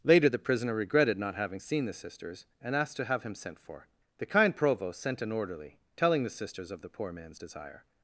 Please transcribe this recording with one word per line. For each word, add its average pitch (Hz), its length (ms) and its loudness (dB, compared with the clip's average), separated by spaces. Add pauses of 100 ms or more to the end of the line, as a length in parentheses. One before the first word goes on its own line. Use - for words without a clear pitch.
Later 151 260 8
the 117 100 2
prisoner 120 340 0
regretted 110 440 4
not 101 180 -4
having 98 240 -4
seen 147 260 -2
the 101 80 -6
Sisters, - 520 -12 (140)
and 123 160 -4
asked 147 220 -2
to 131 80 -4
have 123 180 -2
him 107 120 -8
sent - 240 -12
for. - 280 -16 (300)
The 123 80 -6
kind 208 300 4
Provost 101 440 0
sent 131 220 -4
an 110 100 -4
orderly, 90 480 -6 (160)
telling 165 280 4
the 113 60 -2
Sisters 92 420 -10
of 87 100 -10
the - 80 -14
poor 98 220 -8
man's 82 260 -14
desire. 73 480 -14 (200)